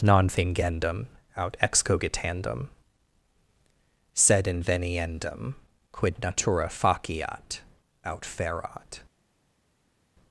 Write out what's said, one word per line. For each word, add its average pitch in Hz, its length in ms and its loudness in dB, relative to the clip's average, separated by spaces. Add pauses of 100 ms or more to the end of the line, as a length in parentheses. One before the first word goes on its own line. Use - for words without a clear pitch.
"Non 98 260 8
fingendum 87 800 0 (300)
aut 92 240 -4
excogitandum 87 1080 -2 (1400)
sed 98 320 4
inveniendum 87 1080 -2 (360)
quid - 300 -2
Natura 87 480 0
faciat - 920 -2 (440)
aut 85 180 -8
ferat." - 760 -8 (1300)